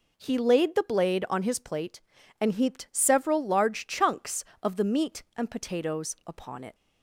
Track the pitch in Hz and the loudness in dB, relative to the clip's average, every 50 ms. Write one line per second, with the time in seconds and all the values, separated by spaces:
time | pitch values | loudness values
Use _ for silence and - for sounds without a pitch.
0 | _ _ _ _ - - 262 247 233 240 247 269 339 311 349 415 403 - 226 196 | _ _ _ _ -4 -2 -2 2 6 6 6 6 6 4 2 0 0 2 2 2
1 | 180 185 185 190 185 - - 190 190 226 247 - _ - 160 151 165 - - - | 2 2 2 -2 -2 -2 -2 -2 -2 -2 -4 -4 _ -6 -6 -6 -6 -8 -12 -20
2 | _ _ _ _ - - _ _ 214 220 185 202 262 254 254 - - _ - - | _ _ _ _ -20 -20 _ _ 0 0 2 2 0 0 -2 -6 -20 _ -4 0
3 | - - 262 269 262 311 311 311 277 202 185 196 208 226 220 - - - - - | 4 4 4 4 4 2 0 0 0 2 2 2 2 2 0 -4 -10 -10 0 2
4 | - 330 202 - - - - - - - - _ - 202 185 185 202 202 226 294 | 2 2 2 -2 -8 -10 -10 -10 -10 -12 -18 _ -6 -4 -2 0 0 0 2 0
5 | 320 - _ - - _ _ - 233 226 - 220 - - 185 170 160 160 156 156 | -2 -2 _ -14 -20 _ _ -8 -8 -6 -6 -12 -8 -6 -6 -4 -4 -4 -4 -4
6 | 160 - - _ _ - 165 - - 135 131 131 131 120 - _ _ _ _ _ | -6 -10 -12 _ _ -16 -16 -14 -14 -14 -14 -14 -14 -18 -18 _ _ _ _ _